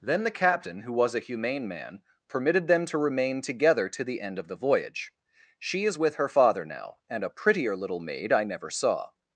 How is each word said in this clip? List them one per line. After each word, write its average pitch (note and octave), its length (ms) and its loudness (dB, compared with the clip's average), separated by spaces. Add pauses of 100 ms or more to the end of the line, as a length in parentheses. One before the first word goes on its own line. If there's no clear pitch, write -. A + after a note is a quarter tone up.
Then A2+ 220 -2
the A3 80 0
captain, F3+ 500 0
who A#2+ 120 -8
was A#2+ 200 4
a A#2+ 60 -2
humane B2 480 -4
man, E2 340 -10 (260)
permitted D#3+ 400 0
them E3+ 200 6
to D#3+ 100 -4
remain C3 440 0
together C3 480 2
to - 140 -8
the B2 160 -4
end F#2+ 200 -6
of F#2 80 -10
the F#2 80 -8
voyage. A#2+ 560 0 (480)
She G3 260 -4
is G3 120 -2
with D3+ 180 0
her C#3+ 120 0
father A2 380 4
now, C2+ 320 -8 (120)
and A2 140 -4
a F#2+ 60 -2
prettier C#3 460 2
little F#2 240 -4
maid E2 340 -2
I G#2+ 100 4
never E2+ 260 -6
saw." G2+ 420 -2 (240)